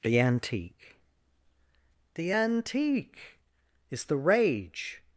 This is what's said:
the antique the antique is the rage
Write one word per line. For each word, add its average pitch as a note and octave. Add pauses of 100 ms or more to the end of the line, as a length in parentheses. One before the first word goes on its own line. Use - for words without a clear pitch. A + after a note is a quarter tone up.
the A#2
antique A#2+ (1200)
the E3+
antique A3+ (500)
is B2
the D3+
rage C#3+ (140)